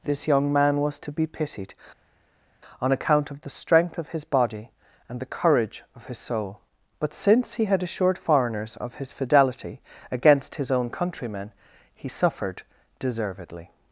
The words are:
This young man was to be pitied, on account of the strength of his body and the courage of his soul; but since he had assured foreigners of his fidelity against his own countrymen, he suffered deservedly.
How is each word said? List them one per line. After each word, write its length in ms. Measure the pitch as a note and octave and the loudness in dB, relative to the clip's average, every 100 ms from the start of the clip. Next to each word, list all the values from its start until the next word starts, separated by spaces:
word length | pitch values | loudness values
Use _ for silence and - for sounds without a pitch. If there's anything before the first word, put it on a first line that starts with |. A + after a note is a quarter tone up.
This 240 | - D3 - | -2 -2 2
young 240 | C#3 C#3+ | 2 2
man 260 | C#3+ C#3+ C#3+ | 2 2 2
was 200 | D3 - | -2 -4
to 120 | - | -6
be 160 | D3+ D#3+ | -4 -4
pitied, 480 | - D3+ - F#2+ - - - _ _ _ _ _ _ - - | -2 -6 -6 -12 -14 -20 -20 _ _ _ _ _ _ -20 -6
on 120 | B2+ | -2
account 360 | C3+ - D3+ D3 | -2 2 0 0
of 120 | C#3+ | -10
the 80 | C#3+ | -4
strength 500 | - - E3 F3 - | -2 4 4 2 -8
of 120 | D3+ | -8
his 120 | D#3+ | -8
body 480 | - C3+ A#2+ G#2+ A2 _ _ _ - | -2 0 0 -4 -12 _ _ _ -12
and 100 | B2 | -10
the 140 | B2+ | -10
courage 500 | - E3+ C#3 A2 - _ - | 0 4 4 2 -6 _ -20
of 100 | - | -8
his 120 | B2 | -6
soul; 420 | - A2+ G2 G2+ _ _ _ _ | -2 -2 -4 -10 _ _ _ _
but 120 | D3+ | -2
since 420 | - - A#3 B3 | 2 4 4 4
he 100 | - | 0
had 180 | G3+ F#3+ | 0 0
assured 340 | F3 - F#3 F3+ | 0 0 0 0
foreigners 600 | - D3 B2 G#2+ G#2+ - | 2 2 2 -4 -6 -8
of 180 | B2 | -8
his 180 | - C#3 | -6 -6
fidelity 680 | - B2+ C#3+ C3+ B2 F2 A#2 - - - | -4 4 4 4 0 -10 -12 -18 -20 -8
against 420 | B2+ D3+ C#3+ - | 4 6 6 2
his 160 | - C3 | -4 0
own 180 | C3 A#2+ | 0 -2
countrymen, 600 | - F3+ - A#2+ G2+ G#2 _ _ _ _ | -4 -4 -4 -8 -6 -10 _ _ _ _
he 160 | _ C#3 | _ 0
suffered 580 | - F3 - G2 F#2 - _ _ _ | 2 2 0 -6 -6 -18 _ _ _
deservedly. 760 | C3 A2+ G#2 F#2 F2 E2+ E2 _ _ | -4 -2 -4 -6 -10 -12 -14 _ _